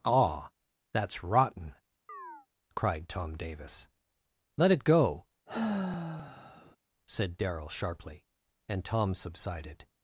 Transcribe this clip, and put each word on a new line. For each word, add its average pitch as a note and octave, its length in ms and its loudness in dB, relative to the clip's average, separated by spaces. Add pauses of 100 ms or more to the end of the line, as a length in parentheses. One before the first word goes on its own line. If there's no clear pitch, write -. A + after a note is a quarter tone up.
"Aw, G2 460 2 (440)
that's G#2 300 -2
rotten!" F2+ 520 2 (1000)
cried E2 340 -2
Tom E2 260 -6
Davis. D#2+ 540 -10 (680)
"Let F3+ 140 6
it D#3 140 4
go!" C3 400 6 (1800)
said F2+ 300 -2
Darrell E2 320 -4
sharply, - 560 -6 (440)
and F#2+ 160 -2
Tom G#2 300 2
subsided. E2 680 -6 (200)